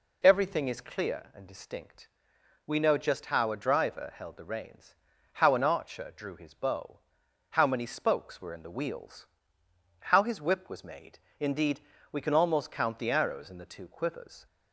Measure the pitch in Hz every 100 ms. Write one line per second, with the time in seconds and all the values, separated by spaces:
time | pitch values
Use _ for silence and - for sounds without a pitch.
0 | _ _ 185 190 196 165 135 117 - -
1 | 151 76 - 101 95 95 - 95 73 -
2 | - _ _ _ _ _ - 151 156 143
3 | 147 139 - 139 113 104 127 147 139 -
4 | 69 - 87 - 85 110 - - - _
5 | _ _ _ - 156 127 139 165 - -
6 | 73 - 104 87 80 - 131 107 - -
7 | _ _ _ _ _ - 143 127 120 -
8 | 226 196 - - 90 82 80 101 143 76
9 | 50 - - _ _ _ _ _ _ _
10 | - 190 214 190 151 220 - - 123 147
11 | - - _ _ 143 139 151 143 _ -
12 | _ 147 151 151 170 156 - - 117 110
13 | 113 143 113 71 76 90 87 - 90 -
14 | 165 - - - _ _ _